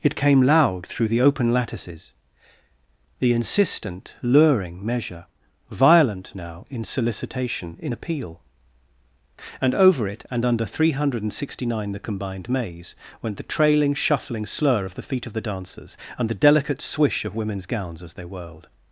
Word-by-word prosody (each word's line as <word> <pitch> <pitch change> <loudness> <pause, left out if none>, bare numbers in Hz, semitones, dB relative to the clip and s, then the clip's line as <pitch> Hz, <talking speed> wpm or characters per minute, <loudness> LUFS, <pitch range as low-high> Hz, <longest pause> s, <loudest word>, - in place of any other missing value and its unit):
It 145 0 +2
came 140 -2 +5
loud 130 - +4
through 115 +3 -2
the 115 +2 +1
open 130 -3 +3
lattices, 115 -9 -4 1.1
the 120 -1 +3
insistent, 115 - 0
luring, 120 - +3
measure, 110 -7 -4 0.4
violent 135 - +4
now 85 -2 -11
in 120 -4 -5
solicitation, 115 -7 -2
in 145 - -4
appeal; 120 - -6 1.2
and 130 -1 +2
over 185 - +5
it 100 +3 -8
and 120 -1 -2
under 120 -2 +1
three 160 - +1
hundred 125 -7 -2
sixty 135 -2 -5
nine 110 -4 -3
THE 100 - -6
COMBINED 95 -1 -7
MAZE 95 -10 -4 0.3
went 105 -3 -5
the - - -7
trailing, 150 -2 +3
shuffling 130 -7 -1
slur 125 -4 +1
of 95 -1 -8
the - - -8
feet 125 -3 -5
of 120 - -10
the 110 - -3
dancers 95 -4 -7 0.2
and 115 -2 0
the 115 - -2
delicate 145 -1 +4
swish 150 -8 +1
of 105 - -6
women's 105 -4 -4
gowns 90 -6 -6
as 80 - -12
they 90 - -11
whirled. 85 -3 -12
115 Hz, 160 wpm, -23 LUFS, 95-140 Hz, 1.2 s, came